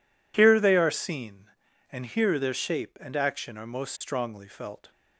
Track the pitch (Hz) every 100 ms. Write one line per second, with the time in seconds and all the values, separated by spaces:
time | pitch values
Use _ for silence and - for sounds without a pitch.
0 | _ _ _ - 220 220 196 185 165 -
1 | - 151 113 98 101 _ _ _ _ 131
2 | 120 226 220 151 135 123 - 156 110 -
3 | 135 143 139 - - 107 113 123 135 -
4 | - 131 120 104 101 - 113 107 - _
5 | _